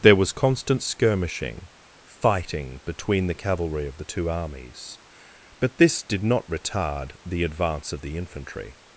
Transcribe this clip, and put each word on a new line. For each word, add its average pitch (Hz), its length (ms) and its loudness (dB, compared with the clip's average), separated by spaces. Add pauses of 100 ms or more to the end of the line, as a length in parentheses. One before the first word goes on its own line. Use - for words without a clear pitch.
There 104 140 12
was 95 180 2
constant 131 480 0
skirmishing 90 880 0 (340)
fighting 78 840 -2
between 95 420 0
the 85 140 -4
cavalry 82 460 -2
of 71 120 -12
the 87 80 -10
two 85 240 -4
armies, 73 680 -8 (640)
but - 180 -2
this 165 240 6
did 98 220 -4
not 113 260 2
retard 76 680 -4 (100)
the 87 180 -2
advance 80 480 -4
of 71 100 -8
the 73 140 -8
infantry. 67 640 -10 (160)